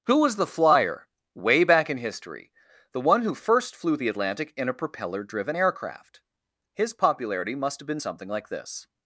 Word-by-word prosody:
Who 265 +6 +5
was 295 -6 +3
the 190 -4 0
flyer, 160 -2 +4 0.3
way - - +5
back 165 -3 +6
in 145 -3 -3
history, 115 -5 -10 0.4
the 130 - -5
one 160 - +4
who 220 - -2
first 240 +3 +1
flew 165 -3 -1
the 130 -5 -4
Atlantic 105 +8 -3
in 135 -2 -3
a 125 - 0
propeller 100 - -7
driven 150 +8 -5
aircraft? 185 +2 -3 0.5
His 220 +3 -2
popularity 90 - -1
must 140 +1 -4
have 140 - -18
been 150 0 -4
something 120 -9 -8
like 105 0 -6
this. - - -10
150 Hz, 185 wpm, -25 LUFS, 125-185 Hz, 0.5 s, back